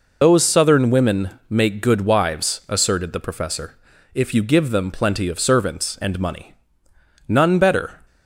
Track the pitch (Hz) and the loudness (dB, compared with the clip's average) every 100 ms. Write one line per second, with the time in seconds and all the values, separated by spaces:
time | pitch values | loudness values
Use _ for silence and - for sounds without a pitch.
0 | _ _ 156 170 - 170 156 143 123 127 | _ _ 4 6 4 2 4 4 4 2
1 | 123 98 95 - _ 110 113 101 120 110 | 2 0 -4 -10 _ 0 0 0 0 2
2 | 98 107 85 78 - - - 104 - 92 | 2 0 0 -4 -8 -8 -6 -4 -2 -2
3 | 87 85 - - 80 - 78 _ _ _ | -4 -8 -10 -8 -8 -8 -12 _ _ _
4 | _ - 127 117 104 156 143 104 92 - | _ -6 -2 -2 2 0 2 -4 -4 -4
5 | 110 98 90 80 - 127 98 80 - - | -4 -2 -6 -4 0 0 0 -8 -10 -6
6 | 98 90 92 73 - _ _ _ _ _ | -6 -4 -6 -8 -18 _ _ _ _ _
7 | _ _ - 120 165 180 190 101 - - | _ _ -2 0 2 2 2 0 -6 -16
8 | _ _ | _ _